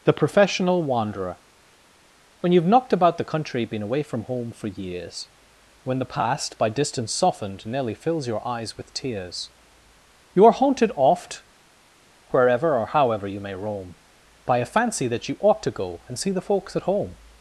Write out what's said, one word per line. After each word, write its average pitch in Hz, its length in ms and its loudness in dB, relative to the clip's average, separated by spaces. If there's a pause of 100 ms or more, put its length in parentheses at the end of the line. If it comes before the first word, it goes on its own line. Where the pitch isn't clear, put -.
THE 147 100 4
PROFESSIONAL 180 680 2
WANDERER 104 540 -2 (1000)
When 175 120 2
you've 175 140 6
knocked 247 260 4
about 175 280 2
the - 120 -4
country 143 340 -2
been 107 180 -6
away 123 180 -2
from 123 220 -6
home 120 280 -6
for - 140 -12
years; 90 600 -8 (560)
When 131 160 -2
the 127 80 -4
past, - 500 -4
by 113 120 2
distance 123 440 -4
softened, 104 540 -2
nearly 120 260 -4
fills 160 320 -4
your 113 220 -4
eyes 117 280 -8
with - 200 -16
tears 98 560 -8 (840)
You 180 120 8
are 226 80 10
haunted 262 420 2
oft, - 480 2 (840)
wherever 127 500 4
or 107 80 0
however 117 400 2
you 101 140 -6
may 98 160 -8
roam, 95 400 -8 (500)
By 123 140 2
a 120 60 0
fancy - 420 0
that 117 200 -4
you 139 120 -6
ought 202 240 4
to 127 80 -2
go 90 360 -6
and 127 120 -10
see 196 100 -2
the 185 180 -4
folks - 280 -2
at 160 80 -2
home. 175 340 -2 (260)